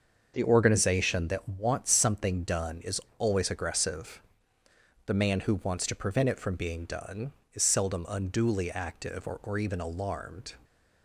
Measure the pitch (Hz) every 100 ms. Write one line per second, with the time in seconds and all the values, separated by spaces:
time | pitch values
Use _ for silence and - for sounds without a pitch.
0 | _ _ _ - 120 117 110 104 95 92
1 | - 92 82 95 - 95 110 135 - -
2 | 117 101 101 92 87 85 80 85 - 90
3 | - _ 113 98 90 95 85 - - 85
4 | - - _ _ _ _ _ _ _ _
5 | - 101 101 95 - 98 98 90 - -
6 | 101 127 131 - - 90 87 82 85 76
7 | - 98 131 - _ - - 120 98 92
8 | 87 101 95 113 117 101 87 92 85 -
9 | - 90 - 90 - 104 104 95 82 85
10 | 98 82 - 85 - - - _ _ _